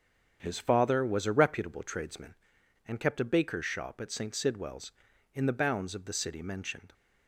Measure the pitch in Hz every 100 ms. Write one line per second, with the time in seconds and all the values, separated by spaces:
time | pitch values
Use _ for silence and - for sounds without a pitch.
0 | _ _ _ _ 87 - - 120 120 131
1 | 127 101 104 113 151 - 90 73 - 90
2 | 76 - 73 - _ _ _ _ - 117
3 | 151 147 117 170 - 95 - - 65 -
4 | 110 - 107 - 139 107 78 64 - _
5 | _ _ _ 135 135 120 143 113 92 98
6 | 95 101 - 80 87 95 92 - - -
7 | _ _